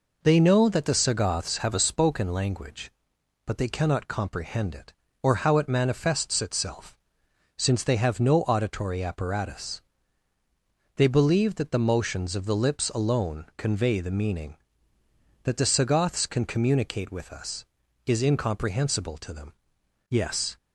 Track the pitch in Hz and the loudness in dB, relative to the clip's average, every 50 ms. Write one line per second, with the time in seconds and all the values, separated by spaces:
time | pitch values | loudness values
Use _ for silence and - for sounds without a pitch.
0 | _ _ _ _ _ 156 160 165 165 175 196 214 226 226 - 160 - - 139 - | _ _ _ _ _ 4 6 8 8 8 8 8 6 4 2 0 0 0 0 2
1 | - 131 120 110 107 92 82 82 - - - - - 113 110 95 - - - - | 2 0 0 2 0 0 0 -2 -4 -6 -6 -4 -4 -2 0 0 0 0 2 2
2 | 160 160 147 - 104 90 87 95 98 98 95 82 85 - - - - - _ _ | 2 2 2 0 -4 -2 -2 -2 -2 -2 -4 -6 -10 -16 -14 -16 -18 -18 _ _
3 | _ _ _ _ _ _ _ _ _ - 110 - 131 120 - - 151 156 143 127 | _ _ _ _ _ _ _ _ _ -8 -4 -4 -4 -4 -2 0 2 2 2 0
4 | - - - - 104 92 - 90 85 - - 120 107 90 73 - - - _ _ | -2 -4 -4 -4 -4 -4 -4 -8 -8 -4 -4 -4 -2 -4 -6 -10 -16 -20 _ _
5 | _ _ _ _ - 135 127 - - 156 151 151 143 - 127 127 127 127 120 - | _ _ _ _ 2 2 2 4 4 2 2 2 2 0 0 0 0 0 -2 -2
6 | - 165 156 - - - - - 110 - - - - 92 - - - - _ _ | -2 -2 -2 -2 -4 -4 -4 -4 -4 -4 -4 -6 -6 -6 -8 -12 -18 -20 _ _
7 | _ _ _ _ _ _ _ _ _ _ _ - - - 127 113 - - 131 107 | _ _ _ _ _ _ _ _ _ _ _ -2 2 2 2 2 2 0 0 2
8 | 117 127 113 - 120 131 151 160 - - 117 107 107 101 - - 104 95 90 90 | 2 0 2 2 2 4 4 4 4 2 0 0 0 -4 -4 -6 -4 -4 -4 -4
9 | 90 87 - - 95 90 98 104 98 85 76 - - - - - _ _ _ _ | -4 -6 -6 -6 -4 -4 -2 -4 -4 -6 -8 -12 -12 -12 -12 -14 _ _ _ _
10 | _ _ _ _ _ _ _ _ _ _ _ _ _ _ _ _ _ _ _ - | _ _ _ _ _ _ _ _ _ _ _ _ _ _ _ _ _ _ _ 2
11 | 139 135 127 147 143 147 170 196 214 220 196 - 147 - - 123 117 113 117 120 | 2 4 6 4 4 6 4 4 2 0 -2 -4 -4 -2 0 0 2 2 2 2
12 | 113 - - 95 90 87 90 101 98 107 107 104 117 139 147 - - - - 117 | 0 -2 -4 -4 -4 -4 -4 -6 -2 -2 0 2 2 0 0 -2 -6 -4 -2 -2
13 | 107 107 120 123 98 82 76 78 80 - _ - - 110 107 98 120 123 113 95 | 0 2 2 0 0 -2 -4 -8 -12 -14 _ -4 -2 0 0 2 2 2 2 0
14 | 85 90 92 101 104 107 95 82 78 73 73 _ _ _ _ _ _ _ _ _ | -2 -2 -2 0 0 -2 -2 -4 -8 -10 -14 _ _ _ _ _ _ _ _ _
15 | _ _ _ _ _ _ _ _ _ - 123 - 139 - - - 131 117 143 160 | _ _ _ _ _ _ _ _ _ -4 -2 0 0 0 2 2 2 2 2 2
16 | 175 170 - - - - - 131 113 - - 117 117 127 139 135 110 - - 107 | 2 0 -2 -4 -6 -2 -2 -4 -4 -2 0 0 2 4 2 2 0 -2 -6 -8
17 | 92 - 92 90 - - 76 76 - - - - - _ _ _ _ _ _ _ | -8 -6 -10 -12 -12 -12 -16 -14 -12 -12 -12 -12 -14 _ _ _ _ _ _ _
18 | _ - 120 110 123 143 147 - - 117 107 - - 107 90 - 143 - - - | _ 0 0 2 4 2 2 2 0 -2 -2 -2 -4 -4 -2 -2 -2 0 -2 -4
19 | 87 90 76 - - - 85 76 73 76 _ _ _ _ _ _ _ _ _ _ | -4 -8 -10 -12 -12 -14 -14 -14 -14 -18 _ _ _ _ _ _ _ _ _ _
20 | _ _ 123 113 95 - - - - - - _ _ _ | _ _ -2 -2 0 -2 -4 -6 -6 -6 -8 _ _ _